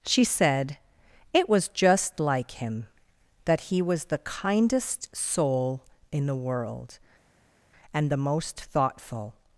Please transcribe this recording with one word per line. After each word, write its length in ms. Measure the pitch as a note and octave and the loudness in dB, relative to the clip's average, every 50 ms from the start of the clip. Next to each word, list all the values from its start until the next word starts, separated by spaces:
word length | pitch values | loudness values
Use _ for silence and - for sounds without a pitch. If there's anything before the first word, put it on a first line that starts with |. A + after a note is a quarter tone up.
| _ | _
She 180 | - - B3+ A#3+ | 0 2 2 4
said 540 | - - - F#3+ D3+ C3+ C3+ C3+ C#3 D3 - _ _ _ _ _ _ - - _ - - | 2 4 2 4 4 4 2 -2 -4 -8 -14 _ _ _ _ _ _ -20 -20 _ 2 2
it 140 | E4+ F4+ | 2 4
was 200 | - G#3+ G3 - | 6 4 2 2
just 520 | - _ - F#3+ F3+ F#3 G3 - - _ - | 0 _ 4 4 6 6 4 2 -6 _ -2
like 320 | D#3 D3 C3+ C3 B2 - | 0 0 0 -2 -2 -6
him 360 | - - B2+ A2+ A2 A2 A2 - _ _ _ _ _ _ _ _ _ _ _ | -10 -8 -6 -6 -6 -6 -8 -12 _ _ _ _ _ _ _ _ _ _ _
that 160 | - E3 D3+ | 0 0 0
he 220 | - - F#3+ F3+ | 0 -2 -2 0
was 240 | F3+ F3 F3+ D#3+ - | 0 0 0 -2 -2
the 140 | _ D3+ - | _ -6 -6
kindest 960 | _ - - - - F#3+ G3+ G#3+ A#3 A3+ B3+ C4 - - - - - - - | _ -10 -10 -6 -2 0 2 4 4 4 2 0 -2 -4 -8 -8 -10 -14 -8
soul 680 | - - - - F3+ D#3 C#3 C3 B2+ B2+ C3 C3 C3 _ - - _ _ _ | -8 -6 -4 0 0 0 2 0 0 0 -2 -4 -6 _ -18 -20 _ _ _
in 160 | - D3 C#3 | -4 -4 -2
the 80 | C#3+ C3+ | -2 -4
world, 640 | C3 B2+ B2+ B2+ B2 A#2 A2 A2+ B2 B2 A#2+ - - _ _ _ _ _ _ _ _ _ _ _ _ _ _ _ - - - | -4 -4 -4 -4 -4 -4 -6 -8 -10 -14 -16 -18 -20 _ _ _ _ _ _ _ _ _ _ _ _ _ _ _ -20 -20 -6
and 180 | - D3+ D3+ C#3+ | -2 -2 0 0
the 60 | C#3+ | 0
most 440 | C#3 C#3 C#3+ D3 D#3+ - - - - | 0 0 0 -2 -2 -4 -6 -12 -14
thoughtful. 720 | - - - D#3 C3+ C3 - - - - B2 A2+ G#2 A2 - _ _ _ _ | -18 -4 0 0 0 0 -2 -8 -14 -12 -10 -10 -10 -12 -14 _ _ _ _